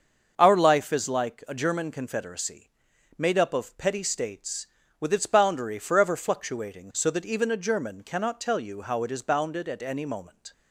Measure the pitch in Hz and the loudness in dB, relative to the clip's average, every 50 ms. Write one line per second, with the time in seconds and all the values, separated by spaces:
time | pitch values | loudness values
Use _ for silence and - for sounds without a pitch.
0 | _ _ _ _ _ _ _ - 170 190 202 180 165 156 151 147 135 - 156 139 | _ _ _ _ _ _ _ 6 8 8 8 8 8 8 6 6 2 -2 -2 -2
1 | 113 135 127 127 123 117 - - - - 139 123 143 170 170 170 165 156 143 147 | -2 -2 0 0 -2 -2 -6 -12 -12 -12 -8 -2 -2 -2 -2 -2 -6 -8 -8 -8
2 | 127 117 - 113 92 90 87 - - - - - _ _ _ _ _ _ _ _ | -8 -6 -6 -6 -6 -8 -10 -8 -8 -8 -10 -12 _ _ _ _ _ _ _ _
3 | _ _ _ - 151 175 185 190 175 - - 131 113 - _ - - 190 202 202 | _ _ _ -2 -2 2 4 4 2 4 2 -2 -2 -4 _ -2 -2 -2 -2 0
4 | 190 - - - 127 107 98 - - - - - - _ _ _ _ _ _ _ | -4 -4 -4 -4 -4 -6 -6 -12 -12 -10 -10 -10 -10 _ _ _ _ _ _ _
5 | 151 156 190 196 - - - 208 202 196 180 131 123 110 107 104 - - 165 196 | -2 -2 0 -2 0 4 6 6 6 6 2 -4 -6 -6 -8 -8 -4 2 4 4
6 | 202 180 170 - - - 185 - - - 131 117 110 101 92 92 92 98 - - | 4 4 2 -4 -2 -2 -2 -2 -4 -8 -6 -6 -6 -8 -10 -14 -18 -10 -6 0
7 | - 160 151 180 - 202 220 208 233 226 226 202 175 208 226 202 135 107 95 98 | 0 0 0 0 -4 -4 -2 -2 0 0 -2 -4 -2 -2 -2 -2 -2 -6 -10 -12
8 | 98 - 165 180 208 233 233 _ - 240 233 180 117 101 101 101 98 110 123 117 | -12 -6 -4 -2 -2 -4 -4 _ -2 -2 -2 -2 -2 -6 -10 -10 -6 -4 -2 -2
9 | 117 117 131 127 - - 147 147 156 160 156 170 170 165 127 107 120 131 135 139 | -2 -2 -4 -6 0 0 0 0 0 -2 -4 -8 -6 -8 -8 -8 -8 -6 -6 -6
10 | 151 147 120 101 90 85 _ _ _ - _ _ _ _ | -6 -6 -8 -8 -10 -16 _ _ _ -20 _ _ _ _